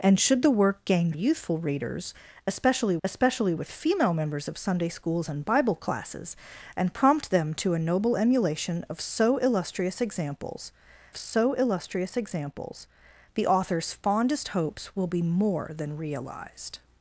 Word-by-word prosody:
And 195 -1 +7
should 265 +3 +5
the 300 - +6
work 200 -4 +3
gain 170 -4 +2
youthful 170 - 0
readers, 145 +3 -4 0.3
especially 225 -1 +2
especially 225 -1 +2
with 160 - -6
female 320 - +1
members 150 -2 -3
of - - -7
Sunday 180 -4 -1
schools 170 -1 -3
and 145 -1 -6
Bible 280 - +3
classes, - - -7 0.4
and 185 -1 -1
prompt 285 +2 +4
them 160 -4 +2
to 180 0 0
a - - -1
noble 185 +9 +1
emulation 180 -8 +1
of 155 - -9
so 235 +4 +2
illustrious 195 -6 0
examples 175 -11 -5 0.4
so 235 +4 +1
illustrious 195 -6 -2
examples, 175 - -6 0.5
the 215 - 0
author's 185 -3 +1
fondest 235 +8 0
hopes 165 +1 -4
will 185 -2 -1
be 175 0 -1
more 170 -1 0
than 150 -1 -6
realized. 140 - -9
185 Hz, 145 wpm, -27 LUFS, 165-230 Hz, 0.5 s, And